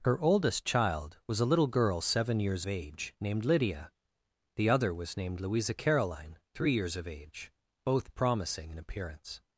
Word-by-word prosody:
Her 125 -1 +3
oldest 185 +6 +3
child 90 -9 0
was 115 -2 -1
a 120 - +4
little 160 +3 +5
girl 115 -9 +2
seven 115 +2 +2
years 95 -3 -1
age, 85 -6 -6
named 105 +1 -3
Lydia; 125 - +1 0.6
the 110 +1 +2
other 120 -6 +4
was 85 +1 -7
named 90 -1 -5
Louisa 110 +3 0
Caroline, 90 - 0 0.2
three 155 -2 +2
years 95 -9 0
of 90 -1 -7
age, 75 -1 -13 0.3
both 130 -1 0
promising 100 -10 -1
in 80 - -12
appearance. 85 -1 -10
100 Hz, 165 wpm, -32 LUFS, 85-120 Hz, 0.6 s, little